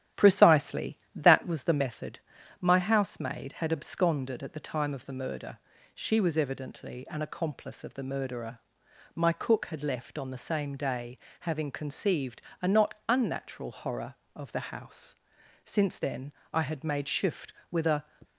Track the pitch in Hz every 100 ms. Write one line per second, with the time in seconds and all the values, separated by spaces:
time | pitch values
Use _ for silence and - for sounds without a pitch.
0 | _ - 202 - 180 151 - 139 135 -
1 | _ 160 160 156 180 160 - 147 131 -
2 | 127 - _ - - - 175 180 185 220
3 | 196 - 139 - 143 - 160 156 - -
4 | 175 147 131 127 139 - - 156 147 139
5 | - 131 131 131 123 - _ _ _ -
6 | - 220 185 156 135 131 131 - 131 123
7 | 131 156 151 - 160 - - - - -
8 | 131 139 131 123 113 117 _ _ _ -
9 | - - 165 160 - 226 - 151 147 123
10 | - - 131 131 - 156 143 139 139 123
11 | 120 127 - - - 151 147 - 151 -
12 | 208 170 131 - - - 180 208 214 -
13 | - 262 208 - - - 127 - 139 120
14 | 120 - _ - 139 139 - 123 120 -
15 | - - _ _ - _ - - 196 -
16 | 143 135 139 _ _ 160 139 147 156 143
17 | 139 - 180 - - - _ 170 156 151
18 | - _ -